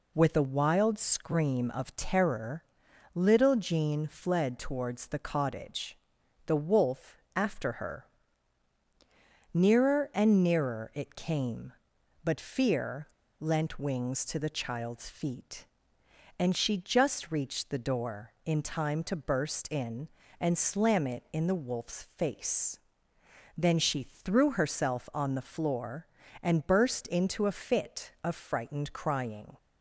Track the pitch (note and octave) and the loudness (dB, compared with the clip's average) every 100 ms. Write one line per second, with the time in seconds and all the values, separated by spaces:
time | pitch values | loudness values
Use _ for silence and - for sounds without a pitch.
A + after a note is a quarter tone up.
0 | _ D3+ D#3+ D#3+ C#3 C3+ D3 F3 A3 G#3+ | _ 4 4 4 2 2 2 4 2 2
1 | - - - E3+ D3 B2+ A#2+ B2+ - - | -2 -2 0 0 2 0 -2 -4 -8 -6
2 | - F#3 F3+ A2+ A2+ D3+ _ _ _ - | 0 2 2 0 -4 -8 _ _ _ -20
3 | - F3 F#3 A3 C4+ B3+ - E3 D3+ D3 | -10 0 6 6 6 4 2 0 2 0
4 | D3+ - F#3 F3 C3+ B2 - C3 B2 B2 | -4 -6 -2 0 0 -4 -6 -4 -4 -6
5 | - D3+ - D3 C#3 F#2+ F2+ - - - | -6 -6 -2 -2 -2 -4 -10 -10 -12 -14
6 | _ _ _ _ - D#3 D#3 G#3+ C3+ C3+ | _ _ _ _ -2 -2 4 4 4 0
7 | - - _ - G3+ - B2+ - F2+ C#2+ | -12 -20 _ -4 -4 -2 -6 -4 -8 -10
8 | - _ _ _ _ _ _ _ _ _ | -16 _ _ _ _ _ _ _ _ _
9 | _ _ _ _ _ E3 F#3+ A#3 C4+ C#4+ | _ _ _ _ _ 4 6 6 6 4
10 | C#4 - G#3+ G3+ F3 E3+ C3+ A2+ A2 C#3+ | 0 4 6 6 6 4 2 -4 -8 -8
11 | - - - D3+ B2+ A#2+ B2+ - _ _ | -10 -10 -2 -2 -2 -4 -10 -18 _ _
12 | _ _ E3 D#3 - - C4 C#3+ A#2+ C3 | _ _ -4 -4 -4 0 2 2 -2 -8
13 | D3+ _ _ _ D#3 D#3+ D#3+ - C#3+ B2+ | -12 _ _ _ -2 0 0 -4 -4 -2
14 | B2 C3 - D#3 D3+ - - A#2+ A#2 A#2+ | -4 -4 -4 -4 -4 -6 -6 -6 -8 -10
15 | - - D3+ B2 _ - - _ _ _ | -14 -8 -8 -8 _ -18 -18 _ _ _
16 | _ _ - - F3+ F3+ - G3+ - B3 | _ _ -20 -2 0 0 0 -2 2 2
17 | C#4+ - - D#3+ C3+ - - C3+ A#2 B2+ | 4 0 -2 -4 -4 -6 -6 -4 -2 -2
18 | A#2+ G#2 A2 _ - D#3 - - D3 D3+ | -2 -8 -14 _ -2 -2 -2 -4 -2 -2
19 | E3 E3+ - C3 D3+ - - D3+ A#2 A2+ | -4 -6 -2 -2 0 -6 -4 -4 -4 -8
20 | D#3 _ - - E3+ F3 - G3+ A3 G3+ | -10 _ -20 -2 0 2 0 2 2 2
21 | C3+ B2 _ D#3 E3+ F#3 B2+ A#2+ - - | 0 -4 _ -2 0 -2 -4 -6 -6 -12
22 | - - D#3+ - - - - - _ _ | -12 -4 -4 -2 -4 -4 -4 -8 _ _
23 | _ _ _ - - - E3+ E3 - C#3+ | _ _ _ -20 -16 0 2 2 2 -2
24 | B2 - - G#3+ A#3 E3+ D3+ - C#3 B2 | -8 -12 2 4 4 2 0 0 0 -2
25 | - D3+ C#3 C3+ - - D#3 B2 A#2 C#3 | -6 -4 -2 -2 -6 -4 -2 -2 -6 -10
26 | - _ - - E3+ E3 - F#3+ B3+ - | -14 _ -20 -6 0 0 4 4 4 0
27 | - F3 F#3 - G3+ - - A#3 - - | -2 -2 -2 0 -2 -2 -2 -2 -2 -14
28 | - _ E3+ - - C3 A#2 D3 D3 - | -16 _ -6 -6 -4 -4 -4 -6 -6 -4
29 | D#3+ C#3 B2 G#2+ - - _ _ | -2 -2 -4 -8 -16 -20 _ _